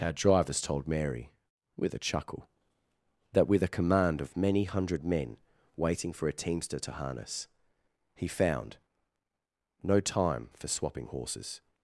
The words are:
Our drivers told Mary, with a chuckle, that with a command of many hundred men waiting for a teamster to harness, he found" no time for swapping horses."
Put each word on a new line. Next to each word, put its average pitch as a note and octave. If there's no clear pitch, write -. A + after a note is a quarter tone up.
Our E2
drivers F2+
told C#2+
Mary, C#2+
with -
a -
chuckle, -
that F2+
with F#2+
a F2+
command F2
of -
many G2
hundred F2+
men D2
waiting E2
for D#2
a D2
teamster E2
to C2
harness, C2+
he F2+
found" D2+
no G2
time D#2+
for -
swapping C#2
horses." -